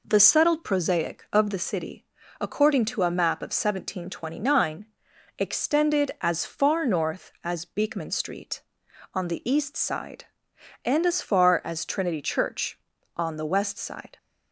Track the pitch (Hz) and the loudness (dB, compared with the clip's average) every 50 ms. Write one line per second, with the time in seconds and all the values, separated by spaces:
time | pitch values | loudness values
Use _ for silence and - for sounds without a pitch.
0 | _ - - 208 - - - 311 330 339 339 330 _ - 196 185 165 170 180 170 | _ 2 4 6 6 6 6 6 4 4 2 0 _ -2 -2 0 2 2 0 0
1 | 156 120 - - - _ - 208 208 208 208 180 - - - 180 - - - - | 0 -2 -6 -12 -12 _ 2 2 2 2 -2 -4 -4 -4 -4 -4 -6 -6 -12 -14
2 | _ _ _ _ - - - - - - - - 285 302 277 262 220 220 - 226 | _ _ _ _ -20 -20 -8 -8 -8 -8 2 4 4 6 6 4 2 0 0 0
3 | 185 175 175 180 175 165 160 - - - - - - 208 196 185 - - - 185 | 0 2 2 2 2 2 0 -2 -6 -6 -4 -2 0 0 -2 -2 -6 -6 -8 -8
4 | 170 - - - - 160 165 156 160 262 294 247 190 156 156 170 214 _ _ _ | -8 -8 -10 -8 -8 -8 -6 -2 0 2 4 4 2 2 -2 -8 -12 _ _ _
5 | _ _ _ - _ _ _ - - - - - - - - 294 302 302 302 294 | _ _ _ -20 _ _ _ -4 -4 -4 -2 -8 -4 0 2 2 4 4 4 2
6 | 285 - - _ - 175 170 - - - - _ 277 285 311 330 320 254 196 165 | 0 0 -2 _ -2 -2 -2 -2 -6 -8 -2 _ 2 4 4 2 2 2 2 2
7 | 160 160 160 190 - - _ _ - 170 175 165 - _ _ 208 214 214 - 202 | 0 0 -4 -6 -14 -20 _ _ -4 -4 -4 -4 -6 _ _ -2 -2 -2 -2 -6
8 | 156 156 - - - - - - - _ - - _ _ _ _ _ _ _ - | -6 -4 -6 -6 -6 -6 -8 -12 -10 _ -12 -12 _ _ _ _ _ _ _ -20
9 | - _ _ 190 180 170 170 - _ 233 269 294 - - _ - - - 139 - | -20 _ _ -4 -2 -2 -4 -4 _ 0 0 0 0 -2 _ -8 -4 -4 -4 -6
10 | - 71 65 - - _ _ _ _ _ _ _ - - - _ _ 240 277 302 | -6 -10 -14 -16 -18 _ _ _ _ _ _ _ -20 -20 -20 _ _ 0 2 2
11 | 240 349 330 - - - 214 185 180 180 180 - - 170 170 160 - - - - | 2 2 0 -2 -2 0 2 6 6 6 4 4 0 -6 -6 -6 -6 -6 -4 -2
12 | 185 180 165 151 - - - 269 - - - - - - - _ _ _ _ _ | 0 0 -2 -2 -4 -2 0 0 -2 -2 -2 -6 -6 -6 -8 _ _ _ _ _
13 | _ _ _ - 170 165 156 156 156 151 175 196 208 - - - - - - - | _ _ _ -4 -4 -4 -4 -4 -2 0 0 0 0 -2 -6 -10 -10 -10 -10 -12
14 | - - - _ _ _ _ _ _ _ | -12 -16 -20 _ _ _ _ _ _ _